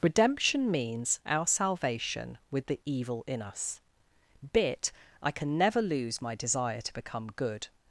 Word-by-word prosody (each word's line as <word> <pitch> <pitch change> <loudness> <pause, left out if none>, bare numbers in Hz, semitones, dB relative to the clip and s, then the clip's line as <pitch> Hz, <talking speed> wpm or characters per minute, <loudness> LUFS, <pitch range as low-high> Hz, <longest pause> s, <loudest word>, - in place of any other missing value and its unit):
Redemption 240 - +5
means 120 -5 +1
our 155 +2 +2
salvation 125 - +1
with 135 -1 -2
the 145 - -3
evil 125 -5 -3
in 130 -3 -4
us. 65 - -5 0.7
Bit 230 - +3 0.3
I - - +1
can 150 0 -2
never 210 +5 +5
lose 130 - -1
my 115 -1 -4
desire 120 +1 0
to - - -5
become 115 -2 -8
good. 105 0 -4
130 Hz, 145 wpm, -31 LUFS, 115-170 Hz, 0.7 s, Redemption